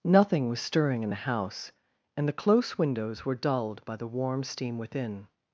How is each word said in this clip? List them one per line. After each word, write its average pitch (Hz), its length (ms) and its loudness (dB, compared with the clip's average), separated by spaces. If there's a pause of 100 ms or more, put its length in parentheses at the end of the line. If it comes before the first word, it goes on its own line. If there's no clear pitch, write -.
Nothing 175 460 6
was 117 100 -2
stirring 139 440 2
in 104 80 -2
the 101 60 -2
house, 104 560 -4 (440)
and 147 120 0
the 143 40 0
close 220 460 2
windows 113 480 -2
were 131 80 0
dulled 120 500 -2
by 113 120 -8
the 117 120 -8
warm 131 360 -2
steam 120 340 -6
within. 110 500 -6 (260)